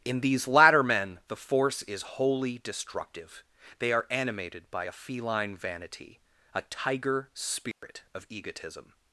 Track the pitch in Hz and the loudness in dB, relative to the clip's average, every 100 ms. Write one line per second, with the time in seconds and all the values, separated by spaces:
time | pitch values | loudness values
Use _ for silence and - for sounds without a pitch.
0 | 120 127 135 131 131 139 156 156 127 110 | -2 0 2 2 4 10 10 10 6 2
1 | 98 90 - 110 - 135 135 - - 98 | 0 -8 -10 -10 0 2 2 -2 -8 -8
2 | - - 135 135 131 120 110 - - 92 | -8 -2 0 0 -2 -4 -8 -10 -6 -8
3 | 78 85 80 - _ _ - - 120 117 | -8 -12 -16 -20 _ _ -20 -6 0 0
4 | - 127 127 104 87 87 85 90 90 - | 0 -2 -2 -4 -8 -12 -10 -8 -6 -10
5 | - 123 117 110 104 95 98 87 87 - | -10 -6 -2 -2 -4 -6 -8 -8 -12 -16
6 | - - _ _ _ 98 - - 135 135 | -18 -20 _ _ _ -8 -8 -6 -2 -2
7 | 135 135 135 - - - - - - - | -2 -4 -6 -10 -8 -6 -8 -10 -16 -18
8 | _ 95 - 107 92 - 80 78 - _ | _ -16 -12 -12 -12 -10 -12 -14 -20 _
9 | _ | _